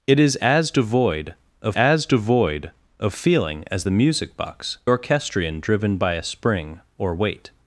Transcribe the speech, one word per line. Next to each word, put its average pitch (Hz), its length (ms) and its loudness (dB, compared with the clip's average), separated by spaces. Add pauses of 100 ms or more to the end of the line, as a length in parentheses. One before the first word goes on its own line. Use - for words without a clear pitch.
It 139 120 6
is 143 180 4
as 151 340 2
devoid 107 640 0 (260)
of 107 140 -4
as 139 340 2
devoid 104 640 0 (260)
of 104 140 -2
feeling 85 580 0
as 95 140 -4
the 98 80 -2
music 123 460 0
box - 520 -10
orchestrion 120 720 -2
driven 104 380 0
by 90 160 0
a 82 100 -6
spring 85 560 -4 (180)
or 90 160 -2
weight. 92 380 -4 (140)